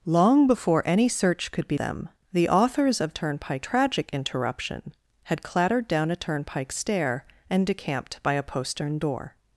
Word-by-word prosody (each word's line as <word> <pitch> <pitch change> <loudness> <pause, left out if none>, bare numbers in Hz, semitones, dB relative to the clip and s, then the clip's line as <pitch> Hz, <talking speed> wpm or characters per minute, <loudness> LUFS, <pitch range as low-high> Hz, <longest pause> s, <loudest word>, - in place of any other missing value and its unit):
Long 220 - +7
before 175 -10 +3
any 190 +10 +4
search 185 -7 0
could 170 - -4
be 150 - 0
them, 170 +5 -4 0.2
the 175 -2 +3
authors 255 - +3
of 155 0 -2
turnpike 145 -4 -5
tragic 250 - 0
interruption 135 -2 -4 0.3
had - - -4
clattered 230 +8 +1
down 160 -3 0
a 175 - -1
turnpike 145 -4 -5
stair 145 - -1 0.2
and 190 -1 +2
decamped 190 -7 -4
by 140 +1 +2
a 140 - 0
postern 140 +3 -4
door. 150 -4 -5
165 Hz, 155 wpm, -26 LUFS, 145-200 Hz, 0.3 s, Long